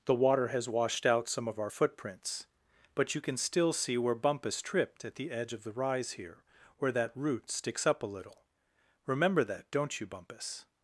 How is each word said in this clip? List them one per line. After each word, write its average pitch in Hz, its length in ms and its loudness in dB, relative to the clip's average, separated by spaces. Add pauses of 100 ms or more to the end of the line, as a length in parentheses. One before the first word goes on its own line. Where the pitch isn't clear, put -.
"The 135 100 6
water 131 320 6
has 120 200 -2
washed 117 380 0
out 117 240 4
some 117 180 -4
of 107 120 -4
our 104 100 -2
footprints; - 800 -2 (480)
but 139 180 2
you 151 80 -2
can 135 140 -4
still 170 380 2
see 123 240 0
where 120 180 2
Bumpus 135 460 0
tripped - 420 -2
at 113 120 -10
the 135 160 -6
edge 117 220 -4
of 110 100 -10
the 113 80 -8
rise 127 400 -2
here, 87 320 -14 (340)
where 135 140 2
that 117 240 0
root 135 360 -2
sticks - 340 -4
up 151 160 4
a 117 60 -4
little. 98 360 -12 (640)
Remember 156 380 2
that, 101 280 -6
don't 143 280 -2
you 107 60 -6
Bumpus?" 92 600 -12 (180)